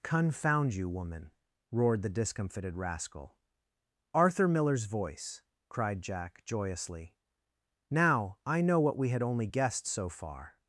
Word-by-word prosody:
"Confound 150 -4 +2
you, 95 -2 -4
woman!" 85 -3 -8 0.4
roared 115 -2 +3
the 110 - -3
discomfited 95 -3 -4
rascal. 90 -3 -7 0.8
"Arthur 180 +4 +6
Miller's 145 -8 +3
voice!" 105 -3 -6 0.3
cried 100 -3 -2
Jack, 90 -1 -8
joyously. 90 -6 -6 0.7
"Now, 140 - +4
I 155 +5 +2
know 175 -1 +5
what 150 -3 +3
we 135 -2 +1
had 125 0 0
only 120 -2 0
guessed 130 +1 0
so - - -2
far! - - -13
115 Hz, 130 wpm, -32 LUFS, 95-150 Hz, 0.8 s, Arthur